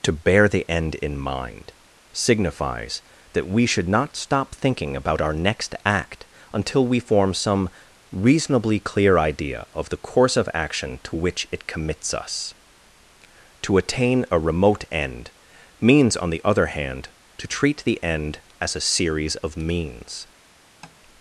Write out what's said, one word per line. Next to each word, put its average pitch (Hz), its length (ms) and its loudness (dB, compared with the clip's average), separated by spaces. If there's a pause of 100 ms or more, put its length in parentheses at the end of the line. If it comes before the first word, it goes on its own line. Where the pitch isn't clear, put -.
To - 80 2
bear 95 380 4
the 95 180 0
end 80 280 0
in 73 220 -4
mind 65 560 -8 (380)
signifies 73 920 -2 (300)
that 71 140 -2
we 113 200 2
should 92 200 0
not 113 280 0
stop - 400 -4
thinking 82 400 -2
about 73 260 -2
our 78 120 0
next 87 420 -2 (100)
act 101 400 -2 (280)
until 123 340 0
we 123 120 0
form 98 360 4
some 98 340 0 (420)
reasonably 113 680 2
clear 98 400 4
idea 73 560 -2
of 76 140 -6
the - 120 -6
course - 340 2
of - 200 2
action 73 480 -4
to - 120 -8
which 85 360 -2
it - 160 -8
commits - 460 -6
us. - 400 -8 (1080)
To 98 160 2
attain 123 540 2
a 87 80 4
remote 87 520 2
end 65 400 -6 (480)
means 127 380 4
on 87 140 -2
the 82 120 -4
other 104 220 2
hand 67 440 -8 (280)
to - 100 -12
treat - 360 -2
the - 200 0
end 78 360 -2 (200)
as 85 160 -4
a - 120 -4
series 78 500 -2
of - 180 -8
means. 80 680 -6 (960)